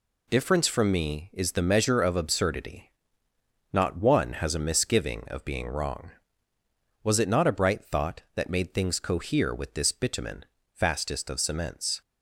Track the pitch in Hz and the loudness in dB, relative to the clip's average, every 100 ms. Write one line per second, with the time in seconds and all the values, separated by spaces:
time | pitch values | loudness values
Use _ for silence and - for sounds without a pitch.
0 | _ _ _ 120 - 185 - - 104 92 | _ _ _ 0 4 2 4 2 4 2
1 | 76 76 90 - 92 - 87 104 120 123 | 0 -4 -8 -4 -2 0 4 4 4 2
2 | 90 87 76 - 90 73 - 90 - _ | 2 0 -2 0 0 -2 -10 -16 -20 _
3 | _ _ _ _ _ _ _ 98 90 87 | _ _ _ _ _ _ _ 0 0 2
4 | 110 139 62 60 80 80 78 80 - 113 | 4 4 2 -4 -2 -2 0 0 2 0
5 | 71 55 - 67 - 67 60 71 73 - | 0 -8 -8 -10 -6 -6 -6 -4 -4 -6
6 | 87 - _ _ _ _ _ _ _ _ | -14 -20 _ _ _ _ _ _ _ _
7 | 110 107 95 120 170 104 95 98 - 76 | 0 2 2 4 2 2 2 0 -2 -2
8 | 73 - _ - - 92 87 - 92 - | -2 -6 _ -6 -2 -2 0 -2 -2 -2
9 | - 85 - 151 76 60 71 73 71 - | -2 -4 0 0 0 -2 -6 -2 -2 0
10 | 127 - 57 50 - _ _ - 87 78 | -4 -4 -8 -10 -18 _ _ -2 -2 0
11 | - 71 - 67 - 78 82 - - - | -6 -6 -6 -4 -2 -2 -4 -6 -6 -6
12 | _ _ | _ _